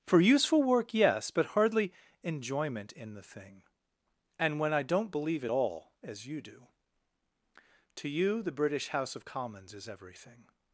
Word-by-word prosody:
"For 180 - +7
useful 285 - +6
work, 245 -3 +2
yes, 220 -2 +3
but 165 -2 +1
hardly 215 -2 +2 0.3
enjoyment 135 - -5
in 110 -2 -15
the 100 - -16
thing. 95 0 -19 0.7
And 155 -2 0
when 155 0 0
I 145 - +2
don't 185 +9 -1
believe 150 -1 -3
it 115 - -3
all 100 -10 -2
as 105 +3 -12
you 150 0 -9
do. - - -20 1.3
To - - -8
you 190 +9 0
the - - -5
British 145 0 -2
House 135 -3 -3
of - - -14
Commons 110 -6 -10
is 100 -1 -14
everything." 110 +6 -17
150 Hz, 160 wpm, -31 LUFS, 115-185 Hz, 1.3 s, For